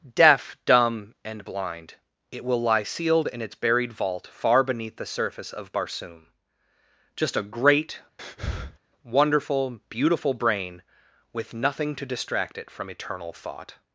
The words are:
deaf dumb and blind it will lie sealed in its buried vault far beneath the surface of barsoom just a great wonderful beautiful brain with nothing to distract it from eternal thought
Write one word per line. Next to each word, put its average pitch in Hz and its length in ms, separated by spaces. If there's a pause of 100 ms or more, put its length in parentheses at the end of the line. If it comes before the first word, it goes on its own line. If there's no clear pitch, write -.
(140)
deaf 156 500
dumb 117 480 (100)
and 110 220
blind 87 520 (360)
it 117 120
will 123 180
lie 110 220
sealed 160 440
in 120 140
its 110 140
buried 120 360
vault 95 400
far 123 320
beneath 117 340
the 104 100
surface 107 440
of 101 220
barsoom 85 540 (880)
just 147 200
a 110 60
great 131 580 (1040)
wonderful 135 760 (120)
beautiful 147 420
brain 101 480 (520)
with 113 200
nothing 139 440
to 147 100
distract 113 500
it - 140
from 98 180
eternal 90 420
thought - 440 (200)